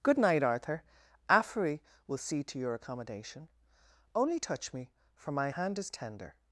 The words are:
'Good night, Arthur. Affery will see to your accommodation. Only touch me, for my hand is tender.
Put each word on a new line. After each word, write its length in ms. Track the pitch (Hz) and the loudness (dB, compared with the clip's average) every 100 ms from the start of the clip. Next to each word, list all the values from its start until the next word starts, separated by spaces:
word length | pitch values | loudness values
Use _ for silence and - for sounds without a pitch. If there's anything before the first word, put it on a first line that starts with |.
'Good 140 | - 285 | 4 6
night, 240 | 208 156 | 6 6
Arthur. 400 | 135 117 - 160 _ _ _ _ - | 4 2 -2 -6 _ _ _ _ 4
Affery 500 | 208 220 226 170 151 _ _ - | 4 6 0 0 -2 _ _ -8
will 100 | 135 | -6
see 260 | - 151 | -2 -4
to 140 | 135 135 | -4 -4
your 140 | 127 | -4
accommodation. 760 | 117 - 123 117 104 110 - 156 _ _ _ _ _ _ | -4 -6 -10 -8 -10 -10 -16 -18 _ _ _ _ _ _
Only 240 | 220 277 339 | 0 2 0
touch 380 | - 143 - | -2 -4 -4
me, 160 | 131 123 _ _ | -10 -10 _ _
for 180 | _ - | _ -4
my 180 | 139 139 | -2 -2
hand 300 | 151 185 202 | -2 -4 -4
is 140 | 190 | -8
tender. 440 | - 117 107 73 _ _ | -10 -10 -10 -16 _ _